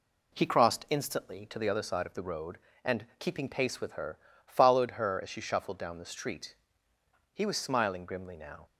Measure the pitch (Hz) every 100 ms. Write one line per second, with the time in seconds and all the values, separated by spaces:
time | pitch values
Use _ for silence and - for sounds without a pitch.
0 | _ _ _ - 165 147 117 - - 147
1 | - - - 92 104 110 107 104 101 90
2 | 85 - 92 80 80 95 _ _ 131 117
3 | 117 _ - 165 135 - 127 - 98 -
4 | 76 - - - - - 131 127 123 -
5 | 104 95 - - - 98 - 90 90 85
6 | 85 - 127 82 - _ _ _ _ _
7 | _ _ _ - 208 - - 127 107 92
8 | 90 95 92 82 76 76 80